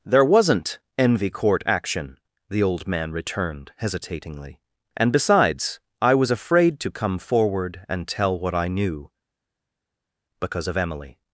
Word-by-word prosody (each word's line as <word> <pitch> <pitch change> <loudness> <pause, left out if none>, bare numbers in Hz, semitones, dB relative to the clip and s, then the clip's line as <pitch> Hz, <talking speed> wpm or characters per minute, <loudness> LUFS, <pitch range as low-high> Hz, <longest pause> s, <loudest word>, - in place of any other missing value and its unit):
"There 135 +2 +6
wasn't 220 +10 +4 0.2
envy 120 -6 +3
court - - +1
action," 65 -2 -2 0.3
the 105 +1 0
old 90 -3 -2
man 80 -4 -3
returned, 80 -3 -6
hesitatingly. 70 -3 -8 0.4
"And 115 +2 +2
besides, 200 +7 +3 0.2
I 125 +2 +6
was 130 -2 +2
afraid 170 - +3
to - - -4
come 100 -5 -3
forward 95 -3 -1
and 90 -2 -5
tell 95 -3 -1
what 90 0 -4
I 85 0 0
knew, 90 -6 -4 1.3
because - - -5
of 90 +1 -4
Emily. 75 -8 -5
95 Hz, 140 wpm, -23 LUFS, 85-120 Hz, 1.3 s, There